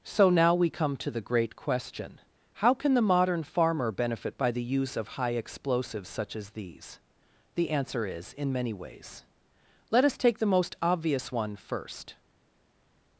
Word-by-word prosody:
So 195 -4 +5
now 170 -1 +6
we 175 -2 +3
come 150 -4 -1
to - - -5
the 115 - -4
great 115 +1 0
question, 125 0 -5 0.3
how 240 +4 +5
can 270 +1 +1
the 230 -5 +4
modern 180 -2 +3
farmer 160 -7 +1
benefit 120 +2 -3
by 125 - +2
the 120 0 -3
use 135 +1 -2
of 110 - -3
high 125 -2 -2
explosives 120 -3 -3
such 110 0 -6
as 105 -2 -8
these? 105 -6 -12 0.5
The 170 -2 0
answer 135 -6 -1
is, 90 -1 -8
in 140 -1 -3
many 125 -3 -2
ways. 95 -4 -13 0.7
Let 250 +5 +6
us 285 - +2
take 240 -3 +3
the 220 - 0
most 185 -3 +2
obvious 160 -7 0
one 110 -4 -3
first. 100 - -9
135 Hz, 170 wpm, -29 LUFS, 115-175 Hz, 0.7 s, now